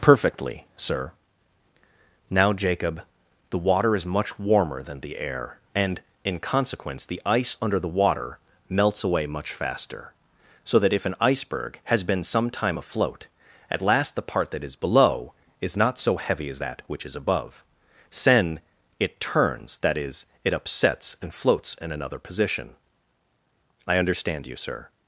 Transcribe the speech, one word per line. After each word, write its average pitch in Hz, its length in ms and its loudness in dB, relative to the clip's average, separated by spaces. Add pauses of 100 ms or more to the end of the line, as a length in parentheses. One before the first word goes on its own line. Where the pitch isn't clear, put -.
"Perfectly, 82 640 4 (100)
sir," - 360 -6 (1160)
Now, 95 260 4
Jacob, 90 500 -2 (480)
the 95 80 0
water 98 360 4
is 87 100 -4
much 95 340 -2
warmer 98 420 2
than 69 200 -10
the 73 160 -10
air, 65 420 -8 (160)
and, 98 260 0 (220)
in 90 160 -2
consequence, - 680 -4
the - 200 -6
ice 123 360 0
under 101 180 2
the 87 80 -2
water 85 520 2 (280)
melts 101 360 2
away 85 240 0
much 76 260 -8
faster; - 600 -8 (500)
so - 160 4
that 98 140 4
if 101 120 0
an 92 160 -2
iceberg 123 640 -2
has 107 180 0
been 92 200 0
some 117 260 0
time 101 280 -2
afloat, - 500 -4 (420)
at 82 120 -2
last 113 340 2
the 110 60 -2
part 90 300 -4
that 73 120 -6
is 69 120 -10
below 87 580 2 (260)
is 92 180 -4
not 117 220 2
so - 180 2
heavy 76 320 -4
as 67 120 -8
that 65 280 -8
which - 180 -6
is 67 100 -12
above; 69 500 -2 (460)
sen 95 500 4 (380)
it - 200 -2
turns, 67 600 0
that 78 180 0
is, 69 300 -6 (180)
it 85 80 2
upsets - 680 0
and 87 120 -10
floats - 480 0
in 80 100 -8
another 67 280 -6
position."" 92 580 -4 (1080)
I 90 100 0
understand 87 500 -2
you, 64 80 -12
sir." - 340 -10 (180)